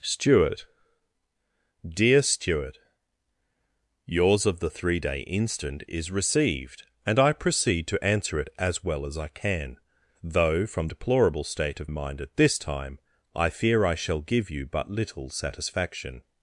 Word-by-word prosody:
Stuart: 450 +3 +3 1.2
DEAR 115 +12 +6
STUART: - - 0 1.3
Yours 95 +5 +4
of 90 -5 +1
the - - -3
three 85 -1 -1
day 70 -3 -4
instant 85 - -4
is 85 0 -6
received, 95 - 0 0.2
and 105 +5 +3
I 140 +3 +7
proceed 145 - +1
to - - -2
answer 100 +1 +1
it - - -4
as 90 -2 -2
well 75 -1 -3
as 70 +1 -9
I 80 -1 -6
can, 80 -9 -4 0.5
though 85 +2 +2
from 80 -7 -4
deplorable 125 +10 +1
state - - -4
of 75 0 -10
mind 70 -2 -7
at 70 - -11
this 150 -2 +6
time 70 -2 -8 0.4
I - - +1
fear 115 -2 +2
I 85 -3 +2
shall 80 -2 -3
give 115 +6 -1
you 70 -3 -7
but 80 - -5
little 100 -11 -5
satisfaction. 60 -1 -5
85 Hz, 145 wpm, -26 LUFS, 75-110 Hz, 1.3 s, I